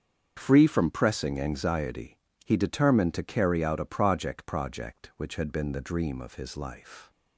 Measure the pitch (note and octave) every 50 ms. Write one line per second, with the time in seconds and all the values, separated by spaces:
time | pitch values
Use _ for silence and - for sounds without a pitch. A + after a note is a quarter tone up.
0 | _ _ _ _ _ _ _ - - - C3+ C#3+ D#3 D#3 - A2 F2+ D#2 - -
1 | - G#2+ G#2+ - - D2 C#2 C#2 C#2+ D2+ D2+ C#2 - E2+ E2 D#2+ D2 B1+ A#1+ A#1
2 | A#1 B1 _ _ _ _ _ _ _ - A2+ F2+ G2 F2+ - - C#3+ C#3+ C3 A2
3 | F#2 E2+ - - E2 - - A#2+ G2+ F2+ F2 E2 D#2+ D#2 D#2 D#2 D#2+ - - -
4 | G#2+ G2+ F#2 E2 - D2 B1+ - - - - D#2+ C#2 C2+ - - A1+ A1+ - _
5 | - - _ - D#2 D2 - - E2 D2+ - D#2+ D2 D2 C2+ C#2 C2+ - F2 E2+
6 | E2+ D2+ C2+ B1+ B1 A1+ - - C2+ C2+ - D2 C#2+ C2+ A#1 - - - - -
7 | - _ _ _ _ _ _